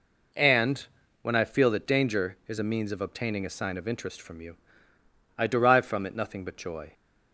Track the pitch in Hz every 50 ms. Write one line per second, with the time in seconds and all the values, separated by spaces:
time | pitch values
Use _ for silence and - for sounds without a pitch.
0 | _ _ _ _ _ _ _ - 143 143 131 120 113 131 139 - - - _ _
1 | _ _ _ _ _ 117 117 113 110 - - 139 135 120 107 98 - - 135 135
2 | 135 123 107 101 90 92 - _ _ - 113 110 107 107 113 113 107 101 101 90
3 | 98 90 _ - 123 113 104 101 95 92 - - 107 98 90 92 85 110 117 -
4 | - 92 - - - - 85 82 82 85 82 _ _ _ _ _ _ _ _ _
5 | _ _ _ _ _ _ _ - 113 110 123 120 120 123 127 127 123 - 113 101
6 | 98 95 - 113 107 - - 98 92 90 85 - - 90 82 80 76 73 _ _
7 | _ _ _ _ _ _